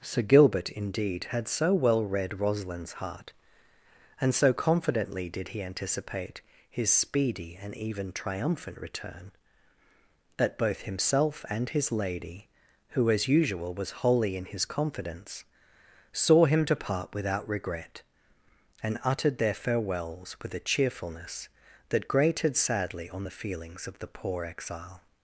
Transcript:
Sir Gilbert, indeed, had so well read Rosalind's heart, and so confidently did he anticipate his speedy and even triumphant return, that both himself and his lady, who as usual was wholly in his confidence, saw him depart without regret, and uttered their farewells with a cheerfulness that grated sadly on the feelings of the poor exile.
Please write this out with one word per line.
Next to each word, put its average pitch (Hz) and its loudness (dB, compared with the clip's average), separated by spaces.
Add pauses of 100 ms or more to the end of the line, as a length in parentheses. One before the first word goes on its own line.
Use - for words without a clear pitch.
Sir - -2
Gilbert, 113 8
indeed, 101 -2
had 120 -4
so 175 2
well 120 4
read 98 -2
Rosalind's 95 -2
heart, - -10 (880)
and 131 2
so 135 6
confidently 107 0
did 92 -8
he 107 -6
anticipate 92 -6 (260)
his 113 -2
speedy 104 0
and 101 -10
even 101 -4
triumphant 98 -4
return, 90 -12 (1040)
that 123 0
both 107 0
himself 135 0
and 117 -2
his 143 0
lady, 92 -4 (440)
who 117 4
as 104 2
usual 101 2
was 95 -6
wholly 117 4
in 92 -6
his 95 -4
confidence, 98 -6 (680)
saw 165 6
him 156 4
depart 98 -2
without 98 -2
regret, 95 -6 (800)
and 110 -2
uttered 131 2
their 110 2
farewells 92 -2
with - -8
a 87 -4
cheerfulness - -4 (420)
that 113 0
grated 147 2
sadly 87 -2
on 95 -6
the 95 -8
feelings 85 -8
of 92 -10
the 90 -8
poor 87 -4
exile. 87 -10 (200)